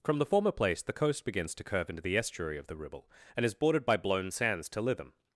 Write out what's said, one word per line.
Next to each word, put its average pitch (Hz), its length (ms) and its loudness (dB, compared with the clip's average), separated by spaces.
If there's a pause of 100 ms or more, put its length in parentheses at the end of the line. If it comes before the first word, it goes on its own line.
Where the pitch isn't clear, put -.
From 151 140 2
the 147 80 2
former 202 260 4
place 95 300 0
the - 120 -6
coast 147 320 0
begins 87 280 -2
to - 100 -12
curve 90 260 -2
into 82 120 -8
the 92 160 0
estuary 82 400 -2
of 71 80 -10
the 80 100 -10
Ribble, 78 320 -12 (300)
and 120 80 2
is 110 80 2
bordered 151 320 2
by 110 120 4
blown 95 340 2
sands 98 380 0
to 107 120 -4
Lytham. 107 320 -2 (220)